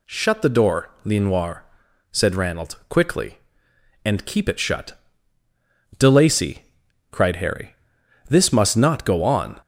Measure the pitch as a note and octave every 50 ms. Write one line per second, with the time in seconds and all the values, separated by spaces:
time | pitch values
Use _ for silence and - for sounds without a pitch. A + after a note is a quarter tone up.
0 | _ - - - - A3 G#3+ A3 - C#3+ A#2+ A#2 A2 G2 E2 E2+ - - _ _
1 | _ G#2+ G#2+ G#2 G2+ G2 F#2 F2+ E2+ E2+ E2+ - - _ _ _ _ _ _ _
2 | _ _ - - - G2+ F2+ F#2 F#2 F2 E2 E2 E2 - - _ _ _ - E3+
3 | F3 - - - A1 G1+ - _ _ _ _ _ _ _ _ _ _ _ _ _
4 | _ G#2+ G2+ G2 - - - G#3 G3+ - F2 - - - - - - - - _
5 | _ _ _ _ _ _ _ _ _ _ _ _ _ _ _ _ _ _ - _
6 | C3 C3+ C3+ C#3 D#3 D#3+ - - F2 C#2 - - _ _ _ _ _ _ _ _
7 | _ _ - - G2 - - F2 F#2 D#2+ - - - - _ _ _ _ _ _
8 | _ _ _ _ _ - C#3 F3+ F3+ - - A2+ G2+ - - A2 B2+ D#3 D#3 -
9 | - - F#2 E2 E2 A#2+ C#3 G2+ C2 - - - _